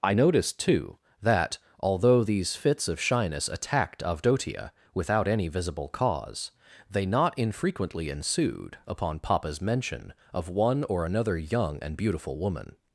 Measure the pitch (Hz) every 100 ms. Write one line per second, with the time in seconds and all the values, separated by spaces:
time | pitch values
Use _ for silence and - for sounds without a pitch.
0 | 98 104 156 147 - - - 95 50 -
1 | _ _ 107 98 - - _ _ 95 92
2 | 120 123 110 101 87 - 143 151 - 80
3 | - 123 95 73 - - - 135 95 -
4 | - 82 123 135 - - - _ _ 95
5 | 87 107 98 110 85 85 87 82 73 -
6 | 127 76 55 - - _ _ - - 101
7 | 95 120 170 - 113 - 180 - 90 85
8 | 78 71 - - 147 50 50 - - 98
9 | 85 78 - 90 82 76 95 127 - 58
10 | 50 - _ - 85 92 113 135 - 90
11 | 85 95 104 85 78 120 87 73 78 76
12 | 107 80 - 69 98 76 50 - _